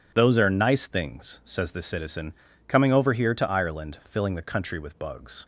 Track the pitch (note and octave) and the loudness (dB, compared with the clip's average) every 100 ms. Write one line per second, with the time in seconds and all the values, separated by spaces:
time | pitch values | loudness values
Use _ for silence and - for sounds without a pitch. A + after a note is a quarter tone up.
0 | _ A#2 A#2+ A2+ G2+ F#2+ A2+ C3+ - G2 | _ 4 6 6 4 4 2 2 0 -2
1 | D#2 A#1 - - - - F2 F2+ - F2 | -4 -10 -14 -14 -8 -4 -4 -4 -4 -4
2 | D#2 - D#2 - _ _ - C3+ C#3 C3 | -6 -8 -8 -12 _ _ 0 4 6 4
3 | C3+ A#2 A#2 A#2 - F#2+ F2 D#2 D2+ D#2 | 2 2 0 0 0 0 -2 -4 -10 -14
4 | - G#2 G2+ F2 - G#2+ F2 E2+ D2+ - | -8 -4 -2 -4 -4 -6 -4 -8 -10 -12
5 | D2+ C2 C2+ - | -12 -12 -14 -16